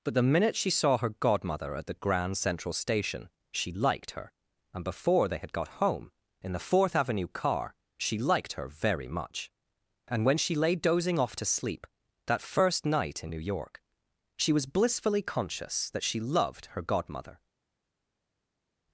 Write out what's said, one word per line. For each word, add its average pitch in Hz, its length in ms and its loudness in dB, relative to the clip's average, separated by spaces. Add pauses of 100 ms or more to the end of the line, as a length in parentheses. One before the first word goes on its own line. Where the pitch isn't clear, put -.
But 120 120 -2
the 123 80 6
minute 165 320 4
she - 160 -2
saw 139 260 4
her 117 120 0
godmother 80 640 0
at 73 100 -6
the 92 80 -6
Grand 92 420 0
Central 87 380 -2
Station, 98 560 -2 (220)
she - 200 -4
liked 101 400 0
her; - 200 -10 (420)
and 90 100 -4
before 117 440 2
they 87 100 -2
had - 160 -6
got - 260 -4
home, 98 320 0 (300)
in 92 120 -4
the 90 120 -4
Fourth 185 300 4
Avenue 117 320 2
car, 78 480 -2 (220)
she - 200 -2
liked 131 360 0
her 69 140 -6
very 73 400 0
much; - 440 -6 (560)
and 113 180 0
when 151 140 4
she - 160 0
lay 160 180 2
dozing 175 460 2
off 123 160 0
to - 100 -6
sleep, - 400 -4 (400)
that - 160 0
first - 420 2
night 131 400 0
in 82 80 -8
New 82 120 -6
York, 85 420 -4 (540)
she - 160 2
was 143 140 2
blissfully 208 540 2
conscious - 680 -4
that - 140 -4
she - 160 -2
loved 113 460 -2
her - 160 -6
godmother. 85 580 -4 (1500)